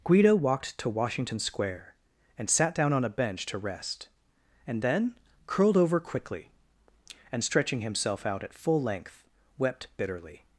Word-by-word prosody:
Guido 205 Hz, +5 st, +8 dB
walked 135 Hz, -8 st, 0 dB
to 125 Hz, -, -2 dB
Washington 115 Hz, +1 st, -2 dB
Square, 95 Hz, -3 st, -4 dB, 0.4 s
and -, -, -7 dB
sat 160 Hz, +1 st, +5 dB
down 150 Hz, -3 st, +2 dB
on 135 Hz, -3 st, +2 dB
a -, -, -1 dB
bench 105 Hz, -6 st, -3 dB
to -, -, -4 dB
rest, -, -, -7 dB, 0.6 s
and 115 Hz, -2 st, -4 dB
then 205 Hz, -, +1 dB, 0.3 s
curled 200 Hz, +2 st, +4 dB
over 175 Hz, -1 st, +5 dB
quickly, 175 Hz, -, -8 dB, 0.8 s
and 120 Hz, -3 st, -2 dB
stretching 140 Hz, -6 st, +2 dB
himself 105 Hz, -2 st, -2 dB
out 100 Hz, -2 st, -3 dB
at -, -, -11 dB
full 160 Hz, -2 st, +1 dB
length, 100 Hz, -7 st, -6 dB, 0.3 s
wept 130 Hz, -1 st, -2 dB
bitterly. 85 Hz, -5 st, -7 dB
130 Hz, 155 wpm, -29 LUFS, 105-165 Hz, 0.8 s, Guido